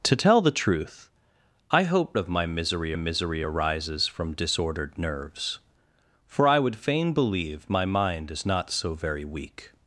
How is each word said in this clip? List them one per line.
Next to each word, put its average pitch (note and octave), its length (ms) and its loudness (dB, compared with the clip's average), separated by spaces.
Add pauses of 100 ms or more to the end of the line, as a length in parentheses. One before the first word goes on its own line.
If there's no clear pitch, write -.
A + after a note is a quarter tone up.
To - 120 4
tell G#3+ 260 6
the D#3+ 100 4
truth, - 580 -2 (600)
I E3+ 140 4
hope F3 340 0
of F2+ 100 0
my F2 180 0
misery E2 480 -2
misery E2 480 -2
arises D#2 640 -2
from E2 280 -4
disordered D#2+ 640 -4
nerves, D2 640 -6 (680)
for - 200 2
I C#3+ 140 6
would B2 160 0
fain D#3+ 380 0
believe F#2 560 0
my F#2 160 2
mind F#2 440 -2
is D#2 140 -8
not F#2 260 0
so E2+ 240 -4
very D2+ 300 -4
weak. D2+ 480 -12 (160)